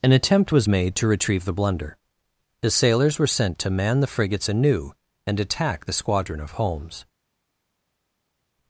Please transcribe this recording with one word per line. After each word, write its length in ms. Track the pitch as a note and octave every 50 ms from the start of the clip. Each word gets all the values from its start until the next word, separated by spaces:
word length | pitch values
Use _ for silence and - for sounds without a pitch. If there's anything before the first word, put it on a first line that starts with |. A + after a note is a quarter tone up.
| -
An 80 | C3
attempt 400 | C3 C3 - - G3 G3 F#3+ -
was 200 | D#3 C#3+ G#2+
made 280 | G#2 G2+ F#2+ F2+ F#2 F#2+
to 100 | - A#2+
retrieve 380 | A2 G#2+ F#2+ - - G2+ F#2 F2+
the 120 | G2 F2+
blunder. 400 | F#2 G2+ G2+ F#2 D#2+ D#2+ D2+ - _ _ _ _ _ _ _ _ _ _ _ _ _
The 80 | - A2
sailors 480 | - - - B2 A2+ A#2+ C3+ D3+ D3
were 80 | - D#3
sent 320 | B2+ - - A#2 F#2+ E2 -
to 120 | - G2
man 300 | F#2+ F#2+ G2 G#2+ B2 C#3
the 60 | C#3+
frigates 400 | - - - G#2+ F#2+ G2+ F#2+ -
anew 460 | - G#2 A2+ C3+ D3 B2 E2+ C#2+ C#2 - _ _ _ _ _ _
and 140 | - G#2 G2+
attack 480 | G#2 - - - E3 C#3+ F#2+ - -
the 80 | -
squadron 480 | - - - - G#2 G2 F#2 - D#2+ D2+
of 120 | D2+ D2
Holmes. 520 | - - A2+ F#2+ E2+ D2+ D#2 D#2+ - - - _ _ _ _ _ _ _ _ _ _ _ _ _ _ _ _ _ _ _ _ _ _ _ _ _ _ _ _ _ _ _ _